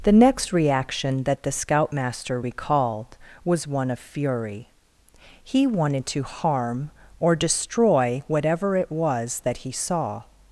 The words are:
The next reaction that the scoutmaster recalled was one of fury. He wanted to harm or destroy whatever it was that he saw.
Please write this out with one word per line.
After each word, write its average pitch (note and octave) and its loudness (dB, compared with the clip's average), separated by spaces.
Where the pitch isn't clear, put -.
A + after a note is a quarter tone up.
The G#3 4
next A#3+ 6
reaction C3+ 0
that C#3 -2
the C#3 -2
scoutmaster C3+ -2
recalled A#2+ -2
was F3 -2
one C3+ -2
of A#2+ -4
fury. A#2 -6
He C4+ 2
wanted D3 0
to C#3+ -4
harm C3 -2
or E3+ 4
destroy D#3 2
whatever E3 0
it F#3 -2
was C3 -2
that B2 -2
he C3 -10
saw. A#2 -4